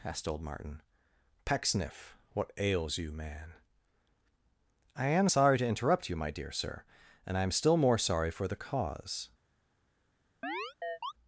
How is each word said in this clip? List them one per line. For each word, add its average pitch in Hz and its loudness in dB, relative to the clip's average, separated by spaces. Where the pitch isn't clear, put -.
asked - -6
old 78 -2
Martin. 73 -8
'Pecksniff, - -2
what - -2
ails 90 0
you, 80 -6
man?' 78 -10
'I 135 -2
am 180 4
sorry 139 6
to 123 2
interrupt 123 2
you, 87 -2
my 78 -2
dear 71 -10
sir, - -8
and 92 -2
I 95 2
am 95 2
still 160 4
more 127 6
sorry 82 0
for 95 -4
the 98 -4
cause. - -6